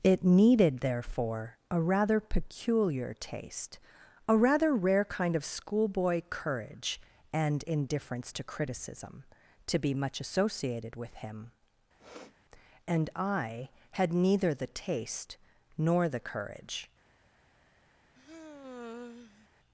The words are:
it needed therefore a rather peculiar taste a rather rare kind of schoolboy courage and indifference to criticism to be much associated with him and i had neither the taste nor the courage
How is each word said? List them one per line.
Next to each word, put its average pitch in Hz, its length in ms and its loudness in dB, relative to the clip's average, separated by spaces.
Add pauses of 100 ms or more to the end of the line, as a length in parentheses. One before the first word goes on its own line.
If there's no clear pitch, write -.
it 185 200 4
needed 185 560 8
therefore 117 760 -4 (120)
a 175 100 0
rather 196 400 2
peculiar 190 1000 0
taste - 580 -12 (500)
a 220 80 6
rather 285 400 4
rare 190 300 4
kind 175 300 -2
of 151 100 0
schoolboy 190 840 0
courage 117 720 -6 (320)
and 147 320 0
indifference 143 720 -4
to 135 100 -8
criticism - 800 -8 (440)
to - 100 0
be 143 160 0
much 135 260 -4
associated 120 760 -4
with 117 200 -10
him 110 360 -12 (1400)
and 165 260 2
i 135 560 -4 (220)
had 175 220 0
neither 185 400 4
the 127 140 -4
taste - 680 -8 (400)
nor 170 300 2
the 127 140 -4
courage - 680 -10 (2750)